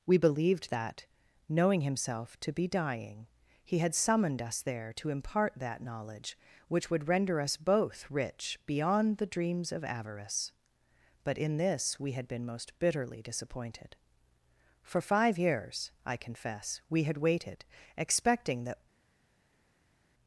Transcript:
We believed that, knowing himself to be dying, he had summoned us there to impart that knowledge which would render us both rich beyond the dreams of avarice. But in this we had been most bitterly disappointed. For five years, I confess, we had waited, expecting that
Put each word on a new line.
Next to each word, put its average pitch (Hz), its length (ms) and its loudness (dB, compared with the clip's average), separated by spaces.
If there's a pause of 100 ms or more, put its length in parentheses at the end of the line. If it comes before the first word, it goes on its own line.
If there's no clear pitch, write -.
We 180 120 8
believed 165 520 4
that, 113 360 -4 (420)
knowing 175 340 4
himself 127 600 -2
to 156 120 -4
be 175 140 0
dying, 113 600 -4 (360)
he - 140 0
had 165 180 2
summoned 180 460 4
us 117 200 -4
there 113 360 -4
to 156 120 -2
impart 185 460 0
that 123 280 -6
knowledge 110 540 -10 (300)
which 170 220 0
would 156 180 0
render 180 320 2
us 143 180 0
both 185 520 2
rich - 560 -4
beyond 196 520 2
the 208 100 -2
dreams 175 440 -2
of 165 120 -4
avarice. 107 680 -6 (720)
But 143 140 -2
in 151 200 0
this 170 420 0
we 139 140 -2
had 127 140 -6
been 120 180 -4
most 117 340 -8
bitterly 131 420 0
disappointed. - 720 -8 (880)
For - 200 -2
five 208 360 4
years, 151 540 0 (140)
I 123 120 -4
confess, - 720 -8
we 160 140 2
had 147 140 -2
waited, 160 480 0 (300)
expecting 160 680 0
that 120 180 -8 (1500)